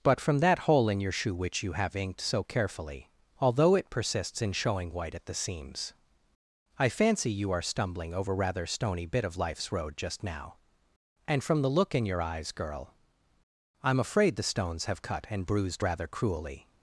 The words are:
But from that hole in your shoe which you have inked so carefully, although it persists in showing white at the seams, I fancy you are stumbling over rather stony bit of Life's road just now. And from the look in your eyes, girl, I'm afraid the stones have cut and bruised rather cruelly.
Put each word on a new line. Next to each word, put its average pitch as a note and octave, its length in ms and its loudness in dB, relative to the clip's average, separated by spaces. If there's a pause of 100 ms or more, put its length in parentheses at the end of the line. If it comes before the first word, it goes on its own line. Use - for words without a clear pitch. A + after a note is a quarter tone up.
But C3 160 6
from D3 200 2
that F3 200 6
hole C3 300 6
in G2 100 2
your G2 120 0
shoe F#2+ 240 -2
which F2+ 260 -2
you F#2 120 -2
have F#2 220 -2
inked F#2+ 260 -4
so G#2 220 0
carefully, D#2+ 680 -4 (280)
although C#3+ 360 6
it - 160 -2
persists - 500 -2
in G#2 120 0
showing F#2 380 -2
white E2 220 -6
at E2+ 140 -12
the - 60 -8
seams, D2 600 -6 (880)
I C3 100 4
fancy G#3+ 400 2
you G2+ 220 0
are F2 100 2
stumbling F2 500 -4
over F#2+ 220 -2
rather F#2 320 0
stony F2 400 -2
bit A#2 180 0
of F2 140 -4
Life's E2+ 340 -4
road D#2 240 -4
just - 280 -6
now. D#2+ 320 -8 (720)
And C#3+ 160 0
from D#3 180 2
the C3+ 80 2
look E3+ 240 2
in A#2 140 2
your F2+ 140 0
eyes, E2 300 -4
girl, D2 440 -8 (880)
I'm C3 160 2
afraid F3 360 4
the G#2 80 -4
stones E2+ 420 -2
have - 180 -4
cut - 260 -6
and G2 160 -2
bruised G2 380 0
rather F2 260 0
cruelly. D#2 640 -4 (140)